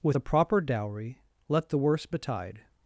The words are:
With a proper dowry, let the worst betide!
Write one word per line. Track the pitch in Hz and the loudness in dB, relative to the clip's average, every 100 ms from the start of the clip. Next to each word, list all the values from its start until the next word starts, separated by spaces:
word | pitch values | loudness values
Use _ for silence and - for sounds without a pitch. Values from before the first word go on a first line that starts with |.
With | 156 | 2
a | 135 | 0
proper | - 156 170 208 | 2 2 4 2
dowry, | 147 113 104 104 113 127 _ _ - | 0 -4 -4 -8 -10 -14 _ _ -2
let | 156 - | -2 0
the | 147 | 0
worst | 147 156 - | 2 2 -2
betide! | 170 - 107 92 104 _ _ | -8 -4 -6 -8 -14 _ _